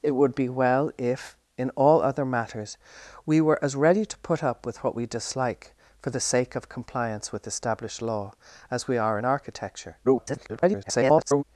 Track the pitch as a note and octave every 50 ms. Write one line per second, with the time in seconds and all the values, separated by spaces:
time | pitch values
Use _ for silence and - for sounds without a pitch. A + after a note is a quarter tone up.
0 | - D3+ C#3 B2+ C#3+ C3 B2 - C3+ B2 B2+ C3 C3 B2+ B2+ C3 D3 - - -
1 | B2+ A#2+ B2+ C3+ - - - _ _ _ _ - B2+ C3 - - C3+ D3 D#3 D#3+
2 | - C#3 C3 D3+ C#3 C3 B2+ A#2+ A2+ - - A2 G#2+ - - _ _ - - -
3 | - - - - _ - D#3 D#3+ D#3 D#3 D#3 - - C#3+ C3+ C3+ D3 D#3+ F3+ G#3
4 | G#3+ - - _ - - E3+ - D#3+ C3 A#2 _ - A#2+ A2 - - B2+ - A#2
5 | A#2+ A2+ - A#2 - - - C3 B2+ A#2+ - _ - - _ _ _ _ _ _
6 | - C3+ A#2+ A#2 - - - B2 B2+ - - C#3 - _ - B2+ A#2+ - - B2+
7 | A#2+ A2+ G#2+ G#2 - - - G#2 - G#2+ - - - A#2+ A2 - A#2 G#2 - -
8 | A2+ A2+ A2+ G#2 G2+ G2 - _ _ - - - - _ B2+ B2 - - B2+ A#2
9 | G#2+ A2 A2 G#2 A2+ B2+ C#3 C#3 - - - - A2+ A#2+ _ - - F2+ - _
10 | _ - - - - - - - - - G#3+ - - F#3 G#3 G3 G3 - - -
11 | A#2+ C3 D3+ D#3+ - - C#3+ C#3+ C#3+ _ _